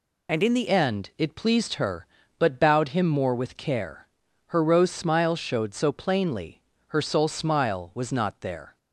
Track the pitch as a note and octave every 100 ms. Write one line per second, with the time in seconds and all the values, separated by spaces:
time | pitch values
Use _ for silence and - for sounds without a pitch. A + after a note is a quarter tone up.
0 | _ _ - D#3+ G#3+ A#3+ A3+ F#3+ C#3 G2+
1 | G2 - D#3 - A3+ A#3 - - A2+ E2+
2 | - _ _ _ E3 C3 D#3 D3+ D3+ D#3+
3 | F3+ C#3+ C3 B2 B2+ - - B2 F2+ E2
4 | _ _ _ _ _ E3+ D#3+ E3+ F3+ -
5 | F3 D#3+ E3 E3 - A#2+ A2 - D3+ -
6 | - F#3+ F#3 G#2+ E2 - _ _ _ D3+
7 | - E3 D3+ - D#3+ D3+ B2 F#2+ F2 A#2+
8 | B2+ C3 G#2 - G2 E2 C#2+ _ _